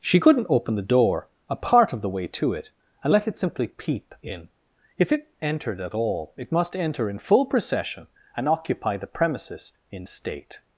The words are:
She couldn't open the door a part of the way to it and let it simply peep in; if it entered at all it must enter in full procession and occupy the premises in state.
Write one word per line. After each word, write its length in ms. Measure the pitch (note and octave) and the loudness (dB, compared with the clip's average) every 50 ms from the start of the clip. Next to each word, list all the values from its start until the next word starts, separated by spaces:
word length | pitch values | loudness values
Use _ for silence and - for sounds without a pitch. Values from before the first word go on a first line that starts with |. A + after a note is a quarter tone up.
| - | 0
She 160 | - - | 4 2
couldn't 300 | F3+ - D#4 D4+ C4+ A3 - | 6 6 6 6 6 2 2
open 260 | D3+ A#2 - - A2 | 2 0 2 0 -2
the 60 | G#2 | -2
door 460 | F#2+ F#2+ B2 B2+ A#2+ G2+ F2 D#2+ - _ _ _ _ _ | 0 2 4 4 6 4 2 -2 -6 _ _ _ _ _
a 80 | C3+ | -8
part 340 | - - - - A#3+ A3+ - | -8 0 4 6 6 6 4
of 100 | - A2 | 0 -4
the 80 | G2 G2 | -4 -4
way 160 | F#2 F#2+ F2+ | -4 -4 -6
to 260 | E2+ - - D#3 B2+ F#2 | -6 -4 -2 0 0 0
it 160 | D#2 - - _ _ _ _ _ _ - | -2 -6 -12 _ _ _ _ _ _ 0
and 100 | C#3+ | 2
let 160 | F3+ G#3 G#3 | 2 2 2
it 120 | A3+ F#3+ - | -2 -4 -2
simply 280 | - F3 - - B2 | -4 -4 -2 -4 -4
peep 460 | - _ - - - C#3 F#2+ _ _ - _ | -4 _ -8 -4 -4 -4 -4 _ _ -20 _
in; 280 | - - F#2+ F2 E2 - _ _ _ _ _ _ _ _ _ - | -12 -12 -12 -12 -12 -18 _ _ _ _ _ _ _ _ _ -2
if 120 | F3 - | 0 2
it 200 | D4+ D4 - _ _ _ | 2 -2 -2 _ _ _
entered 400 | D#3+ D3 D#3 D3+ - B2 G2 F2+ | -4 -4 -4 -4 -4 -6 -4 -4
at 140 | F#2 F2 - | -6 -6 -2
all 400 | A2 A#2 A2 F#2+ E2 D#2 - _ | -2 -2 -2 -2 -4 -6 -10 _
it 140 | - B2 - | -14 -8 -2
must 260 | E3 E3+ F3 - - | -2 -2 -2 -2 -4
enter 320 | F#3 E3+ D#3+ - - A#2 G2+ | -4 -4 -4 -2 -2 -4 -4
in 80 | G2+ | -4
full 300 | G#2 - - G3 B3+ C#4 | -8 2 4 4 4 4
procession 600 | C4+ - A#3+ - - C3+ G2+ F2 - - - - _ _ _ _ _ _ | 2 0 0 0 0 -2 -2 -2 -6 -10 -12 -14 _ _ _ _ _ _
and 100 | - B2+ | -2 0
occupy 500 | D3 D#3+ D#3+ - - B2+ - - A2 G2+ | 0 0 0 0 -4 -4 -2 -2 -4 -4
the 100 | F#2+ - | -4 -6
premises 680 | - _ - E3 E3 C#3+ G2+ - - E2+ D#2+ - - _ _ _ _ | -10 _ 0 0 0 0 -4 -6 -10 -10 -10 -10 -12 _ _ _ _
in 140 | - F#2 | -12 -10
state. 580 | F2+ - - - _ F#2 D#2 C#2+ _ _ - - _ _ _ | -8 -6 -8 -6 _ -6 -8 -8 _ _ -16 -16 _ _ _